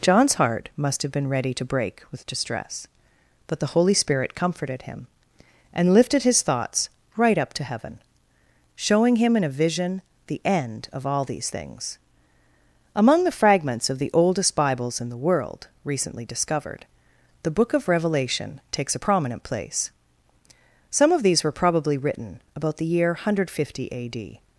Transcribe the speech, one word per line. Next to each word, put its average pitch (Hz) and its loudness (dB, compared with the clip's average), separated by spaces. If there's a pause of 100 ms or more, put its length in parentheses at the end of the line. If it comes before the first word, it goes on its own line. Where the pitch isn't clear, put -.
John's 226 4
heart 117 0
must 143 -2
have 143 -6
been 139 -2
ready 131 -2
to 127 -6
break 127 -4
with - -14
distress, - -8 (600)
but - -6
the 147 -4
Holy 180 4
Spirit 135 0
comforted 143 -4
him, 123 -14 (640)
and 180 4
lifted 254 6
his 247 4
thoughts - -2 (300)
right 226 4
up 139 -2
to 147 -6
Heaven, - -10 (760)
showing 226 2
him 233 4
in 202 2
a 147 0
vision 165 -2 (280)
the - -6
end 123 -2
of 135 -8
all 139 0
these 117 -8
things. 69 -10 (960)
Among 277 6
the 349 2
fragments 156 2
of 135 -4
the 139 -4
oldest 180 2
Bibles 123 -2
in 120 -6
the 120 -10
world 139 -2 (160)
recently 131 -6
discovered, - -6 (560)
the 165 -2
Book 214 2
of 285 0
Revelation 156 0 (120)
takes - -4
a 123 -4
prominent 135 0
place. - -6 (1000)
Some 302 4
of 311 2
these 180 4
were 151 2
probably 156 2
written 120 -6 (160)
about 151 -4
the 160 -2
year 170 2
one 165 -6
hundred 202 0
fifty - -6
A 120 -8
D. 110 -10 (180)